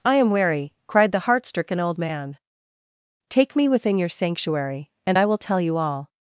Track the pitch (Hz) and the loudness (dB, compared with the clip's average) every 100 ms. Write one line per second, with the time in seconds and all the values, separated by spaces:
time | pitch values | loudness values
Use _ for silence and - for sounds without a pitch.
0 | 214 277 233 202 185 147 143 _ - 214 | 2 2 4 2 0 -2 -6 _ 0 2
1 | 214 185 240 247 - - 165 175 175 170 | 4 2 0 -2 -2 -6 -4 -2 -2 -2
2 | 165 156 139 143 _ _ _ _ _ _ | -4 -6 -10 -14 _ _ _ _ _ _
3 | _ _ _ 254 269 285 285 254 214 196 | _ _ _ 2 2 2 2 2 2 0
4 | 175 - 175 170 - 151 139 135 147 _ | -2 -2 -4 -4 -4 -4 -4 -8 -12 _
5 | - 185 208 214 - 190 165 165 156 139 | 0 2 2 0 -2 -2 0 -2 -2 -4
6 | 139 _ | -10 _